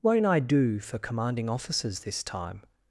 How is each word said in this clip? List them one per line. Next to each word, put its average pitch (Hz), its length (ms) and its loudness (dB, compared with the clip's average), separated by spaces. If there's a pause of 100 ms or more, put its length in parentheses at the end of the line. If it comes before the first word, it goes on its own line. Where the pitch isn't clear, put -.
"Won't 220 220 4
I 180 140 4
do 123 400 4
for - 180 -8
commanding 117 520 -2
officers 113 500 -4
this - 240 -8
time?" 92 400 -8 (260)